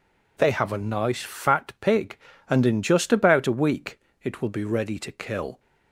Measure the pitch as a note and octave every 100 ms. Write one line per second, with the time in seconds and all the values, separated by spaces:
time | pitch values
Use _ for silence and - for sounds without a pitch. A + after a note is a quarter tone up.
0 | _ _ _ - D3+ B2 G#2 G#2 G#2 G#2+
1 | A2+ B2 - - - C#3 - - - A3
2 | - - - - _ C3 B2 A2 - E3+
3 | - A3 F#3 D3+ C3 A#2 D3+ B2 - -
4 | _ _ B2+ - A#2 G#2 G#2 A2+ G#2+ G2+
5 | - - - G#2 C#2+ - _ _ _